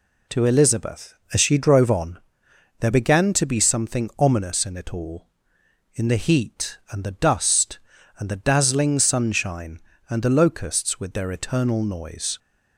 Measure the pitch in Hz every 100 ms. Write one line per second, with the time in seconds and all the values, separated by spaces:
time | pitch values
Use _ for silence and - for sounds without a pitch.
0 | _ _ _ 123 120 127 147 113 - -
1 | - _ _ - - 143 151 135 120 98
2 | 82 90 _ _ _ _ _ _ 113 123
3 | 117 156 196 185 147 117 - 120 110 127
4 | 113 - 143 120 90 - 101 90 - 90
5 | 80 82 _ _ _ _ _ _ _ -
6 | 113 117 - 160 104 - - - _ 101
7 | 98 95 160 101 - - - - _ _
8 | _ - 101 98 135 139 131 135 147 143
9 | - 127 117 104 98 85 82 80 _ _
10 | _ 117 123 131 165 - 87 - - -
11 | 95 104 92 90 - 127 123 110 107 87
12 | 80 80 - - _ _ _